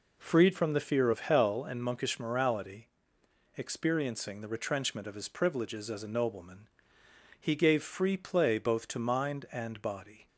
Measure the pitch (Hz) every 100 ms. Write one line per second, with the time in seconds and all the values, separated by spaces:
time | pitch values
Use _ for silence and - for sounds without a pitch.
0 | _ _ - 165 190 190 160 147 - 139
1 | 123 113 - 147 107 107 156 123 123 127
2 | 127 - 117 123 131 107 92 101 117 _
3 | _ _ _ _ _ - - - 160 165
4 | 135 110 - 101 107 113 - 143 131 110
5 | 101 101 - - 180 139 110 107 104 104
6 | 107 113 117 101 87 95 113 _ _ _
7 | _ - - - - 151 160 156 - -
8 | 190 190 - 180 147 110 113 113 - 123
9 | 117 127 143 143 - 127 113 107 104 98
10 | 98 107 _